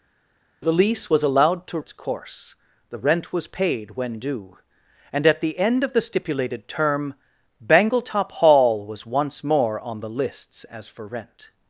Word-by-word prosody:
The 165 - +2
lease 195 +2 +2
was 155 -2 +3
allowed 150 +6 +3
to 165 - -3
its 155 - -6
course, - - -6 0.3
the - - -9
rent 160 +4 0
was 170 -2 -2
paid 150 - -3
when 125 -3 -6
due, 110 -8 -7 0.5
and 145 +3 -1
at 155 0 +5
the 160 +1 -3
end 230 +8 +2
of 270 -1 -2
the 230 - +5
stipulated 135 - -2
term 145 -2 -1 0.5
Bangletop 205 - +3
Hall 130 - +5
was 105 +1 -5
once 140 +4 0
more 145 -8 +1
on 115 -3 -9
the 110 0 -9
lists 130 +5 -1
as - - -7
for - - -14
rent. 435 0 -12
150 Hz, 165 wpm, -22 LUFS, 125-180 Hz, 0.5 s, at